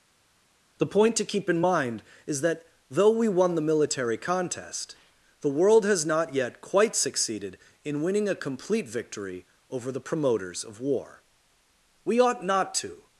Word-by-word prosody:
The -, -, +1 dB
point 220 Hz, +3 st, +4 dB
to 210 Hz, -2 st, +2 dB
keep 200 Hz, -3 st, -3 dB
in 170 Hz, -1 st, +2 dB
mind 140 Hz, -, +1 dB, 0.2 s
is 150 Hz, -2 st, -3 dB
that, 165 Hz, -1 st, 0 dB, 0.3 s
though 195 Hz, +5 st, +6 dB
we 225 Hz, +1 st, +2 dB
won 180 Hz, -3 st, +3 dB
the 160 Hz, -, 0 dB
military 145 Hz, -7 st, +1 dB
contest, 180 Hz, -2 st, -4 dB, 0.5 s
the 150 Hz, -, -1 dB
world 200 Hz, +9 st, +6 dB
has 205 Hz, -7 st, +3 dB
not 160 Hz, -1 st, 0 dB
yet 130 Hz, -3 st, -2 dB
quite 205 Hz, +2 st, +2 dB
succeeded 105 Hz, -, 0 dB, 0.3 s
in 145 Hz, 0 st, -4 dB
winning 200 Hz, +4 st, 0 dB
a 180 Hz, -, -1 dB
complete 195 Hz, -, -4 dB
victory 95 Hz, -4 st, -9 dB, 0.2 s
over 130 Hz, 0 st, -7 dB
the 135 Hz, 0 st, -6 dB
promoters 110 Hz, -, -2 dB
of 115 Hz, 0 st, -17 dB
war. 140 Hz, +2 st, -4 dB, 0.8 s
We 230 Hz, +4 st, +1 dB
ought 245 Hz, -5 st, +4 dB
not 195 Hz, -, +1 dB
to 400 Hz, +3 st, -4 dB
170 Hz, 160 wpm, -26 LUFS, 135-205 Hz, 0.8 s, though